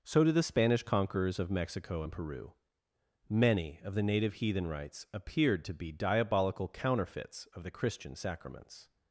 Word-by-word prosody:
So 155 - +5
did 160 0 +5
the 165 - +6
Spanish 120 -4 +4
conquerors 95 -4 0
of 95 0 -2
Mexico 85 -2 -3
and 80 0 -7
Peru 85 -5 -9 0.8
many 105 -9 +3
of 100 - -8
the 105 +1 +1
native 105 0 +2
heathen 95 -6 -1
rites 75 -2 -8
appeared 105 - +1
to 95 - -7
be 80 +1 -9
diabolical 95 +1 +1
counterfeits 130 +6 -3
of - - -15
the - - -9
Christian - - -4
sacraments. - - -10
100 Hz, 160 wpm, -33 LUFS, 85-115 Hz, 0.8 s, the